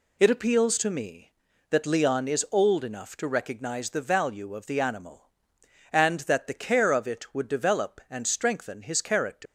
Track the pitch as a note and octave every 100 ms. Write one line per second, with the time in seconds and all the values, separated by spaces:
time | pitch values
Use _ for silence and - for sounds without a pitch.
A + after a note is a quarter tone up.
0 | _ _ G#3 A#3+ A#3 A#3 A3+ - G#3+ E3+
1 | G2+ E2+ _ _ _ _ _ D#3 D3+ D#3+
2 | C#3+ C3 C3 D3 - G#3 G3+ F3+ B2 G#2
3 | F#2 - D3 B2+ - A#2 B2 B2 A#2 D#3+
4 | B2 F#3+ D3+ G#2 G2+ G#2 - C#3 C3 G#2+
5 | F2 C#2+ _ _ _ _ _ _ _ D#3+
6 | D#3+ E3 C#3 C#3 - C3 - B3 G#3 C3
7 | A#2 A2+ - C3+ B2 C#3 E3 G3 G2+ -
8 | _ B2+ A#2 - A#3+ G#3+ - G2+ G#2 D#3+
9 | - G#3 A2 - -